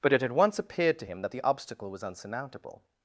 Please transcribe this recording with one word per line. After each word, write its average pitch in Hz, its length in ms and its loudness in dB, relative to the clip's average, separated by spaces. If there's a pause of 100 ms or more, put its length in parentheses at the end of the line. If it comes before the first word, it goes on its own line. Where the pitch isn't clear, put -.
But 139 120 6
it 123 80 6
had 123 100 0
once 190 280 4
appeared 165 400 2
to - 60 -10
him 92 200 -8
that 98 100 -4
the 127 120 -8
obstacle 123 480 -2
was 95 140 -10
unsurmountable. 107 760 -10 (220)